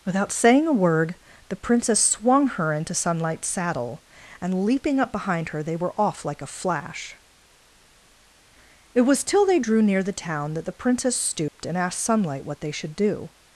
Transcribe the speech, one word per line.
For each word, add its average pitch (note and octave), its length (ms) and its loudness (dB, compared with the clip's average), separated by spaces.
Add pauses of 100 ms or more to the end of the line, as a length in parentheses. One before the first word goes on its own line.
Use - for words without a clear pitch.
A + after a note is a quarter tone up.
Without F#3+ 260 -2
saying C4+ 360 6
a D#4+ 60 2
word, E3+ 420 2 (340)
the G3 60 -6
princess A#3 440 0
swung C4 480 4
her D#3 260 -2
into D#3 200 -4
Sunlight's E3 540 -2
saddle, D3+ 540 -4 (400)
and F#3 240 0
leaping C4+ 340 2
up B3+ 120 0
behind F3 380 -4
her, D#3 120 -6
they D#3 140 -4
were F3 240 -4
off G#3 260 0
like D3 160 -8
a C#3 60 -12
flash. - 720 -6 (1800)
It B3 80 4
was C4 220 4
till G4+ 220 4
they F#4 140 4
drew A3 220 2
near G3 220 4
the F#3+ 80 -2
town D#3 440 -6
that D#3+ 100 -6
the F#3 60 -6
princess B3 440 -2
stooped - 500 -4
and E3+ 120 2
asked F3+ 240 -2
Sunlight F3 440 0
what D3 160 -8
they D3+ 100 -4
should D#3 240 -8
do. G3 340 -2 (260)